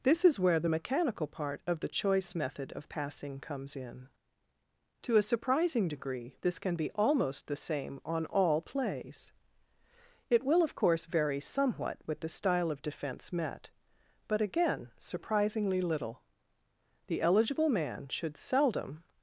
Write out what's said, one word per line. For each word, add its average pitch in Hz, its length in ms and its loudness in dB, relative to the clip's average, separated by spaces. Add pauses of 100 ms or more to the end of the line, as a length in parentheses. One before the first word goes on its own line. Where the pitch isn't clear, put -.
This 320 220 4
is 294 140 8
where 180 200 4
the 165 100 2
mechanical 208 600 0
part 143 400 -6
of 170 140 -2
the 170 80 -4
"choice" 190 440 0
method 139 380 -4
of - 160 -10
passing 143 540 -6
comes 139 340 -8
in. 127 320 -10 (960)
To 233 160 4
a 208 60 8
surprising 254 680 2
degree 131 520 -6
this 175 160 0
can 175 200 -2
be 156 140 -2
almost 208 560 0
the 143 100 -2
same 139 480 -4
on 160 220 -2
all 170 340 4
plays. 175 720 -4 (960)
It 233 140 4
will 320 200 4
of 302 120 -2
course 170 300 2
vary 151 360 0
somewhat 247 640 -2
with 156 160 -4
the 160 80 -4
style 175 420 0
of 143 100 -4
defense - 520 -6
met, 165 380 -4 (580)
but 214 120 0
again 202 560 0
surprisingly 208 840 -2
little. 147 400 -2 (840)
The 170 140 -2
eligible 226 480 4
man 139 380 0
should 151 300 -6
seldom 175 680 0 (200)